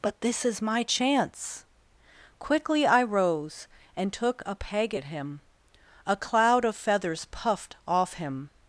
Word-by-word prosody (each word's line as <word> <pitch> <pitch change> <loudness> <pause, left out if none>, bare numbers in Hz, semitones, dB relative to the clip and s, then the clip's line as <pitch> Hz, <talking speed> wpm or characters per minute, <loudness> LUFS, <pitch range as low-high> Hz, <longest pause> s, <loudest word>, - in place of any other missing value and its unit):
But 210 -1 -3
this 235 +1 0
is 225 -4 0
my 220 +2 +1
chance. 250 +4 0 0.7
Quickly 305 0 +1
I 245 +1 +7
rose 175 -9 -1 0.3
and 190 +2 -2
took 240 +4 -2
a 200 - -5
peg 210 +2 -3
at 135 - -6
him. 145 -1 -9 0.6
A 195 0 +2
cloud 235 +3 +4
of 220 -3 +1
feathers 185 -7 -1
puffed 220 -5 -3
off 180 +1 +1
him. 140 -5 -8
210 Hz, 145 wpm, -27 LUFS, 175-235 Hz, 0.7 s, I